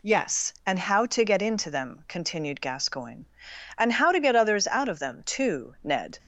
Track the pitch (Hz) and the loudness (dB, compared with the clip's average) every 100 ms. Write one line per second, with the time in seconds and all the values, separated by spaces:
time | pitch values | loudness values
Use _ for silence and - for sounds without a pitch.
0 | 208 208 - - - - - 185 185 202 | 4 2 2 -2 -4 -4 -2 -2 2 2
1 | 240 - 214 196 214 214 165 143 127 - | 2 0 2 2 2 -2 -2 -4 -6 -12
2 | - 175 165 165 147 139 135 131 - 139 | -10 -8 -6 -4 -6 -4 -6 -4 -4 -6
3 | 120 120 139 _ - - - - 233 233 | -10 -14 -20 _ -18 -16 -16 0 2 4
4 | 320 370 285 233 214 208 175 247 269 160 | 4 4 6 6 4 2 0 0 -2 -4
5 | 139 120 - - 262 147 - - 147 135 | -6 -6 -8 -2 0 0 -6 -12 -2 -2
6 | 80 - | -2 -14